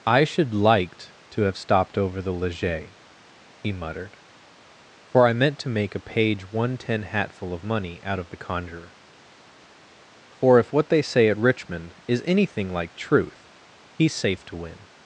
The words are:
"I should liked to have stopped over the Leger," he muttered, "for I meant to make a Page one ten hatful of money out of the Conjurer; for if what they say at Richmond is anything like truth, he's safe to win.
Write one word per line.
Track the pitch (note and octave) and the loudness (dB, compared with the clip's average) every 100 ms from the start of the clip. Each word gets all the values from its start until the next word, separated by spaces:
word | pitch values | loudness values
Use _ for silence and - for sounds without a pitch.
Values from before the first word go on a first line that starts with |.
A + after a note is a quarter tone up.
"I | - B2 | 4 4
should | D3+ - C#3 | 4 0 0
liked | G#2 G#2 A2 F2+ - - - - | 4 4 4 2 -8 -20 -20 -10
to | - | -2
have | G2 | -2
stopped | F#2 - G2 F#2 | -2 2 2 2
over | - F#2+ F#2 | -2 -2 -4
the | F#2 | -6
Leger," | F2+ F2+ F2 F#2 D#2+ - - - - - - - - | -4 -4 -4 -4 -4 -10 -20 -20 -20 -20 -20 -20 -10
he | G#2+ | -8
muttered, | F#2 D#2+ F2+ G2 - - - - - - - - - | -6 -8 -10 -14 -18 -20 -20 -20 -20 -20 -20 -20 -20
"for | - C3 A#2+ | 0 4 4
I | |
meant | A#2 C#3 C#3 | 4 0 0
to | C#3 | -4
make | G#2+ G2+ | -2 -2
a | G2+ | -6
Page | - A#2 A2 G2+ F#2 | -6 0 0 0 -6
one | A2 A#2+ B2+ | -4 -4 -4
ten | - A2 | -6 -6
hatful | G#2 G#2+ - - F#2 | -4 -4 -4 -8 -10
of | F2 | -8
money | G#2 A2 F2+ E2+ | -4 -4 -4 -10
out | G2 F#2+ | -6 -6
of | F2 | -6
the | - | -14
Conjurer; | - F2+ F2 E2+ E2+ - - - - - - - - - - - - - - | -8 -8 -8 -14 -18 -20 -20 -20 -20 -20 -20 -20 -20 -20 -20 -20 -20 -20 -20
for | - B2+ B2 | 0 6 6
if | A2 | 6
what | C#3+ D3+ | -2 2
they | D#3+ | 0
say | C#3+ B2+ A2 | 2 4 4
at | G#2 | 4
Richmond | A#2+ - - E2+ E2+ - - | 2 2 -6 -12 -12 -16 -4
is | A#2+ | -4
anything | - F#3+ G3 - F#2+ | 0 0 0 -2 -4
like | F2+ E2+ | -4 -6
truth, | - - C3+ E2+ - - - - _ - | -10 0 0 0 -10 -20 -20 -20 _ -20
he's | - D#3+ | 0 0
safe | - A2 F#2 | 0 -4 -4
to | - | -8
win. | E2+ E2 D#2+ - - | -12 -12 -14 -20 -20